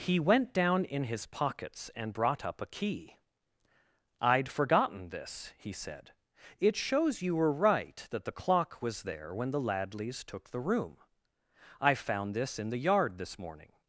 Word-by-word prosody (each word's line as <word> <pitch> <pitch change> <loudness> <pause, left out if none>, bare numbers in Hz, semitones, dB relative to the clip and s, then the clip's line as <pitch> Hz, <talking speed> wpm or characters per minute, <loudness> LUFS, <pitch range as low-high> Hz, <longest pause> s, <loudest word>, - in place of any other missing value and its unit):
He 180 -1 +3
went 220 - +5
down 185 -1 +4
in 140 -4 -3
his 115 -5 -5
pockets - - -5
and 110 -1 -5
brought 115 +7 +1
up - - -6
a - - -5
key. 205 -3 -6 1.0
"I'd 125 +2 +4
forgotten 100 -11 +3
this," - - -9
he - - -9
said. - - -10 0.4
"It 210 - +4
shows 285 - +1
you 180 -2 0
were 160 -1 +4
right 205 +9 +2
that - - -6
the - - -8
clock 180 -7 +2
was 115 -4 -4
there 75 +3 -8
when 125 +5 -3
the 145 +1 0
Ladleys 105 +2 -3
took 100 -1 -13
the 125 0 -6
room. - - 0 0.9
I - - +7
found 100 0 -3
this 125 +2 -2
in 110 0 -4
the 120 +2 -4
yard 185 - +4
this 90 - -8
morning." 80 -5 -13
130 Hz, 175 wpm, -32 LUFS, -, 1.0 s, I